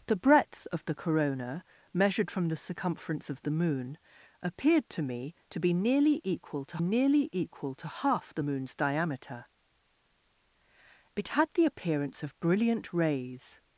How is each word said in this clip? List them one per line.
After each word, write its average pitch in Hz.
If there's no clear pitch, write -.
The 214
breadth -
of -
the 151
corona, 143
measured 190
from 180
the 160
circumference -
of 139
the 147
moon, 147
appeared 285
to -
me 127
to -
be 175
nearly 269
equal 151
to -
nearly 254
equal 156
to -
half -
the 156
moon's 135
diameter. 143
It 202
had 311
the 330
appearance 147
of -
brilliant 214
rays. 135